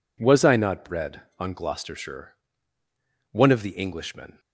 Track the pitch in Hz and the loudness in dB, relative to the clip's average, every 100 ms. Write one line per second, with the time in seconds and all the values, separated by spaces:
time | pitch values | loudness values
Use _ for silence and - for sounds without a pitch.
0 | _ _ 117 139 156 120 104 90 - 85 | _ _ 4 6 6 4 0 -4 -8 -8
1 | 73 - _ _ 92 87 82 - - 76 | -8 -12 _ _ -10 -6 -8 -8 -10 -14
2 | - 67 - _ _ _ _ _ _ _ | -14 -14 -18 _ _ _ _ _ _ _
3 | _ _ _ 104 135 123 101 92 95 82 | _ _ _ 4 4 4 -2 -6 -8 -8
4 | - - 73 _ _ | -12 -14 -20 _ _